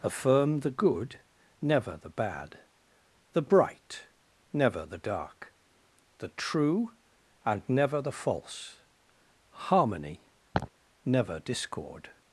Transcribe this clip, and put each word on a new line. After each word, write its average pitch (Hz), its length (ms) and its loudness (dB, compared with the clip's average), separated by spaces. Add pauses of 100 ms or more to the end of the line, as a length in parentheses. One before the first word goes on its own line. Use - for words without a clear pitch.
Affirm 139 580 2
the 143 100 -2
good, 131 480 0 (400)
never 127 380 0
the - 100 -18
bad; 80 520 -6 (760)
the 165 80 2
bright, - 640 2 (460)
never 110 320 2
the 90 120 -12
dark; 90 560 -8 (680)
the - 100 -10
true, 165 640 0 (520)
and 104 240 0
never 139 320 2
the 135 120 -6
false; - 720 -6 (680)
harmony, 98 800 0 (720)
never 110 380 0
discord. - 720 -10 (220)